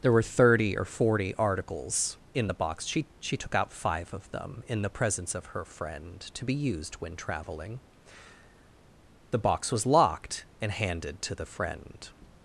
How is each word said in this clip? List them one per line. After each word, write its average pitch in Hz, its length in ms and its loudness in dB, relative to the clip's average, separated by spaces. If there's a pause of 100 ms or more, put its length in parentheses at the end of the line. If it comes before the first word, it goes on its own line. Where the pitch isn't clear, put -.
There 131 100 6
were 113 120 8
thirty 113 520 6
or 98 100 -2
forty 107 500 2
articles 92 800 0 (160)
in 113 160 2
the 104 80 0
box; 80 320 -4
she - 220 -2 (100)
she - 180 -2
took - 180 -6
out 101 180 0
five 85 400 -4
of - 180 -12
them, - 360 -8
in 110 140 -2
the 101 80 0
presence 101 460 -2
of 90 120 -8
her 87 180 -8
friend, 82 560 -10 (140)
to - 100 -8
be 131 80 -2
used 131 440 -2
when 82 200 -8
traveling. 82 640 -8 (1500)
The 120 80 0
box 95 340 0
was 120 140 0
locked 135 600 2 (140)
and 104 120 -2
handed 85 520 -4
to - 120 -6
the - 100 -8
friend. - 640 -8 (340)